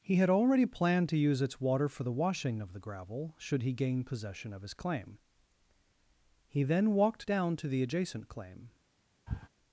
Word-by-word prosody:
He 190 - 0
had 185 0 +5
already 250 +6 +6
planned 175 -5 +2
to 160 - +1
use 145 -2 +3
its 135 0 -4
water 130 +2 +2
for 140 -1 -8
the 125 - -3
washing 145 - -1
of 100 -4 -11
the 100 - -12
gravel 105 - -10
should 145 -3 -3
he 130 +2 -1
gain 130 0 -1
possession 110 -4 -9
of 100 0 -13
his 100 - -10
claim. 155 - -6 1.3
He 145 - 0
then 185 +9 +3
walked 210 +2 +2
down 180 -5 0
to 155 - -7
the 130 -2 0
adjacent 160 -4 -4
claim 115 +3 -15
140 Hz, 180 wpm, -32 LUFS, 120-175 Hz, 1.3 s, already